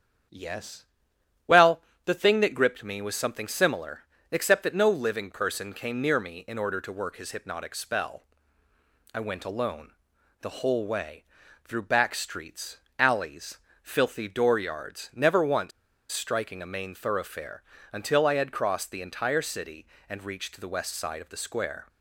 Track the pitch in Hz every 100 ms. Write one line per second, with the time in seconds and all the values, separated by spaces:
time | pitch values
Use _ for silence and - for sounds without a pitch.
0 | _ _ _ 92 87 101 - - _ _
1 | _ _ _ _ - 170 170 165 _ _
2 | - 175 202 214 208 131 127 - 104 101
3 | 104 - 123 113 107 - 185 98 78 76
4 | _ _ _ 165 - 190 165 175 214 175
5 | 117 107 98 - 98 - 98 98 120 120
6 | 143 139 90 85 - 113 104 92 - 98
7 | 92 - 90 107 95 85 85 - - 110
8 | 85 - _ _ _ _ _ _ _ _
9 | _ 113 107 90 95 107 120 78 - _
10 | _ _ _ _ 101 - 131 123 104 107
11 | 76 78 _ _ - - - 117 101 120
12 | 120 - - 92 80 - - - _ -
13 | 131 110 82 71 - - _ _ - -
14 | 127 - 104 104 120 113 90 76 69 -
15 | - - 151 180 151 135 92 - _ _
16 | - - - 113 107 92 87 95 95 87
17 | 113 101 87 - 71 - _ - - 107
18 | 104 147 151 143 139 - 107 92 - 95
19 | 90 - 123 151 160 - 80 78 - -
20 | - 101 98 95 - - 95 92 - -
21 | 80 78 87 - - 120 87 - - _